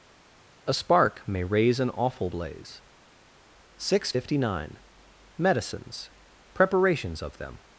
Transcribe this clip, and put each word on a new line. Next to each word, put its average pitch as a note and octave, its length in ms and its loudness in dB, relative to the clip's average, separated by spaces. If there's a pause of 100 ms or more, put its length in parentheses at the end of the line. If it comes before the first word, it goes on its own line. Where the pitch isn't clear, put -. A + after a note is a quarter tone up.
(680)
A C3+ 40 0
SPARK - 520 2
MAY F#2 200 -2
RAISE A2 340 4
AN B2 120 0
AWFUL A2+ 380 -2
BLAZE. F2 540 -8 (960)
Six - 320 -2
hundred - 60 -6
fifty C3+ 340 0
nine. F2 340 -4 (600)
Medicines. - 720 -2 (420)
Preparations F#3 720 2
of C#2+ 160 -10
them. C2+ 220 -12 (180)